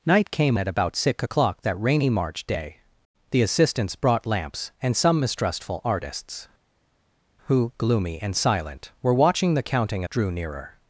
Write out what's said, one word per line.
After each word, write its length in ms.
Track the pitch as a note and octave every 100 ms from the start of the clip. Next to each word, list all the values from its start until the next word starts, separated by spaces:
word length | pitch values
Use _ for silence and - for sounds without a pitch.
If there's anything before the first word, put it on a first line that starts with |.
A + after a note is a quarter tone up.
Night 280 | - G3 G3+
came 260 | - D3 A2
at 100 | F#2+
about 300 | F#2 F2 -
six 260 | D3 -
o'clock 400 | B2 - A#2 -
that 180 | A2 F#2
rainy 300 | A2+ D3 C#3
March 340 | G#2+ D#2+ -
day. 340 | - - D#2 - _ _ _ _ _
The 120 | C3
assistants 520 | A2+ - D#3+ - G2+
brought 320 | - C3 A#2 A#2
lamps; 460 | G#2 D2 - - _
and 140 | C3 A#2
some 240 | E3 E3
mistrustful 600 | C3 - G2 - - F2
artists, 640 | A#2+ F#2+ C#2+ - - - - _ _ _ _ _ _ _ _ _ -
who, 260 | C3 A#2+ -
gloomy 420 | A2+ A2+ F2+ D#2+
and 160 | G#2 F#2
silent, 540 | B2+ G2 D#2 C#2 - _
were 140 | B2+
watching 400 | B2 D#3+ F3+ F#3
the 80 | D3+
counting 420 | - B2+ A2 G2+ F2
drew 200 | B2 G2+
nearer. 460 | F2 E2 C#2+ C#2+ _